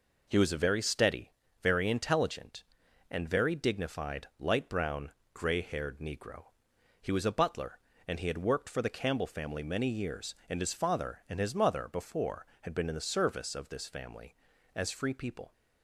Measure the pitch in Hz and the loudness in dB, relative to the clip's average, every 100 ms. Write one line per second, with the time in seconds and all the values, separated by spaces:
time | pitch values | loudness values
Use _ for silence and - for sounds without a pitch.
0 | _ _ _ 101 92 80 87 104 - - | _ _ _ 6 6 4 4 4 0 4
1 | 107 64 - _ _ _ 92 90 98 117 | 4 4 -10 _ _ _ 2 4 2 0
2 | - 160 113 - - - _ _ _ _ | 2 2 2 -2 -12 -18 _ _ _ _
3 | _ 90 82 92 139 165 131 101 82 - | _ -4 2 2 2 2 0 0 -4 -4
4 | 73 71 - _ 76 123 - 92 78 73 | -4 -6 -10 _ 0 0 2 0 0 -2
5 | 71 _ _ - 82 87 - 73 73 69 | -6 _ _ -2 0 0 0 -4 -4 -6
6 | 78 69 - - - _ _ _ _ _ | -8 -8 -12 -14 -18 _ _ _ _ _
7 | - 95 104 101 170 - 65 - _ _ | 0 2 2 4 2 2 -8 -10 _ _
8 | - 82 85 80 92 139 - 139 110 - | -6 -2 -2 0 2 0 0 -2 -2 -2
9 | 135 135 87 - 76 76 76 95 127 110 | 0 0 -2 -4 -4 -4 -2 0 0 0
10 | 92 - - - - 90 90 - 165 160 | -2 -4 -10 -14 -6 -2 -2 0 0 0
11 | 65 - _ 90 104 165 208 69 58 90 | -2 -8 _ -2 0 4 2 2 -4 -6
12 | - 165 87 - - _ - 82 82 80 | -4 -2 -2 -4 -14 _ -4 -2 0 -2
13 | - 190 175 64 - - 71 65 - 67 | -2 2 2 0 -8 -8 -8 -10 -8 -10
14 | 62 57 60 _ _ _ _ - 92 - | -10 -14 -16 _ _ _ _ -4 -4 -2
15 | 135 131 123 - - _ _ _ | -2 -2 -6 -8 -14 _ _ _